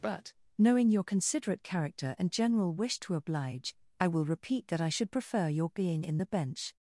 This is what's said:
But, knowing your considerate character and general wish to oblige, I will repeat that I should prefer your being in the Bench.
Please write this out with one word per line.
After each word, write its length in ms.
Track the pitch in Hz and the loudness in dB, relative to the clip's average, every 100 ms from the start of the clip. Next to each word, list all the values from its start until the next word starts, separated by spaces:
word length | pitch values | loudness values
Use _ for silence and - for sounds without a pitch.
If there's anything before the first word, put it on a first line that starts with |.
But, 320 | 214 - - _ - - | -4 -6 -10 _ -12 4
knowing 320 | 220 247 233 | 6 6 4
your 140 | 214 | 4
considerate 580 | 185 196 - 302 - 185 | 2 0 0 -2 -2 -4
character 540 | - 180 147 - 135 - | -4 -2 -2 -4 -6 -2
and 140 | 180 | -2
general 420 | - 233 226 180 | 0 2 2 0
wish 260 | 165 240 - | -2 -4 -4
to 120 | - | -4
oblige, 640 | 165 156 156 131 127 - - - _ | -4 -2 -4 -4 -6 -10 -14 -20 _
I 80 | 185 | 0
will 180 | 160 | 2
repeat 420 | 151 165 - 254 - | 0 -2 -2 -4 -2
that 120 | 165 | -2
I 80 | 165 | 0
should 240 | - 220 | 0 -2
prefer 380 | 262 - 220 160 | -4 -2 0 0
your 200 | 151 165 | 0 -2
being 360 | - 185 160 156 | -2 -2 -2 -2
in 140 | 156 | -2
the 80 | 185 | 0
Bench. 460 | 196 131 - - _ _ | -2 -2 -6 -10 _ _